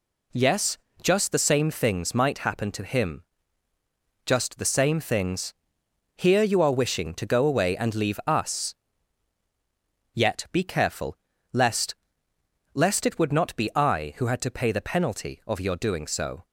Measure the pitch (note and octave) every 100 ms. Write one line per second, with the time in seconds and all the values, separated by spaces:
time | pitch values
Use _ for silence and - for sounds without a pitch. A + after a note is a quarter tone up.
0 | _ _ _ B2+ B2+ F#3+ - - _ _
1 | - G3 - D3 - D3 D3+ - B2 F2+
2 | E2+ A#2+ C3+ - A2+ - G#2 - G2 C3
3 | F#2+ C#2+ _ _ _ _ _ _ _ _
4 | _ _ - B2+ - - G#2+ - C#3 D#3
5 | - A2 F#2 F#2 - _ _ _ _ _
6 | _ - F3+ G3 G#3+ F#3+ D3+ C3 A#2+ -
7 | D#2+ - G#2 B2 D3 C3 F2+ F#2 A#2 G#2+
8 | G#2 G2+ - D3 - - - - _ _
9 | _ _ _ _ _ _ _ _ _ _
10 | _ - G#2+ - - F2+ F#3 - F#2+ -
11 | C#2 - _ _ _ B2 B2 - - -
12 | _ _ _ _ _ _ _ - F3 -
13 | B3 - D#3 D3 F3+ - G#2+ - C#3+ F2
14 | D2+ - A#2 B2 B2+ - A#2 G2+ - F3+
15 | E3 G2 C#2+ C2+ - G2+ F#2+ F2+ A2+ E2+
16 | D2+ - C#2+ B1+ _